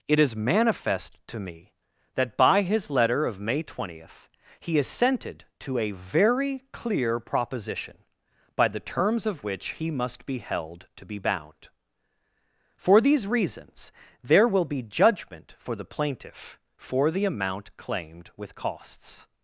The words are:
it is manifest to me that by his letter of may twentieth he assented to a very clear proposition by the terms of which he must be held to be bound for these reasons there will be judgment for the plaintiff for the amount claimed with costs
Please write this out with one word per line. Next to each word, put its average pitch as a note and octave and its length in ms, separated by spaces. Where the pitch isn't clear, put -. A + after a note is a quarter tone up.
it D3 120
is C3 160
manifest A#2+ 920
to A#2 120
me F2+ 340
that B2+ 220
by D#3 260
his F#3+ 260
letter C3 360
of G#2 140
may A#2 240
twentieth E2+ 680
he D#3+ 200
assented C#3+ 680
to C3 180
a A2 140
very A3 800
clear B2 480
proposition A#2 760
by A#2+ 120
the G#2 140
terms G#3+ 440
of F#3 200
which G2 280
he D#3+ 180
must B2+ 360
be C3 140
held F2 560
to - 100
be G#2 120
bound F2+ 500
for G3+ 240
these B3 260
reasons G3+ 640
there F3 240
will F#3+ 160
be C#3 180
judgment A#2 760
for A#2+ 180
the F#2+ 80
plaintiff - 760
for C3+ 320
the F#3+ 160
amount G2+ 500
claimed F2 640
with G#2 180
costs - 720